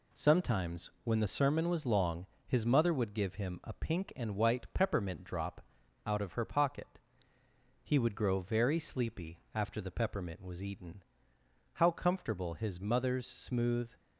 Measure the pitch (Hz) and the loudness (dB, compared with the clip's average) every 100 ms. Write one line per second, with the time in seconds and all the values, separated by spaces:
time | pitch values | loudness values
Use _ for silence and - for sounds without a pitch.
0 | _ - - 175 - 101 87 87 - _ | _ 0 4 4 4 0 0 -4 -8 _
1 | - 113 107 - 139 156 170 170 135 104 | 0 0 2 2 2 2 0 -2 2 2
2 | 87 82 92 _ - 123 110 131 170 147 | 2 -2 -10 _ -2 0 4 4 4 2
3 | 110 104 95 - 95 90 - - - 165 | 0 0 -2 -2 -4 -4 -8 -6 -2 -2
4 | 196 - 110 98 113 127 - - 190 135 | -2 -4 -4 2 2 2 -4 -2 0 2
5 | 98 85 - 87 82 - - _ _ _ | -2 -6 -6 -4 -4 -8 -20 _ _ _
6 | - 104 98 - 113 147 139 - - - | -2 -2 -2 -4 -2 0 0 -2 -14 -20
7 | _ _ _ _ _ _ _ _ - 147 | _ _ _ _ _ _ _ _ 0 2
8 | 117 101 104 95 90 110 123 160 - 131 | 2 2 2 2 2 2 4 2 -2 -2
9 | 120 - 82 82 _ 110 104 - 92 - | -2 -2 -8 -10 _ -4 -2 -2 -4 -2
10 | 113 101 87 82 92 87 98 98 87 95 | -2 -2 -6 -6 -8 -6 -6 -6 -10 -12
11 | _ _ _ _ _ _ _ - 175 - | _ _ _ _ _ _ _ 2 2 4
12 | 175 185 - 92 90 82 110 87 101 120 | 0 0 -4 -2 -2 -2 -4 -2 0 2
13 | 127 127 - - - 120 120 120 120 - | 2 -2 -4 -8 -2 0 2 0 -4 -12
14 | _ | _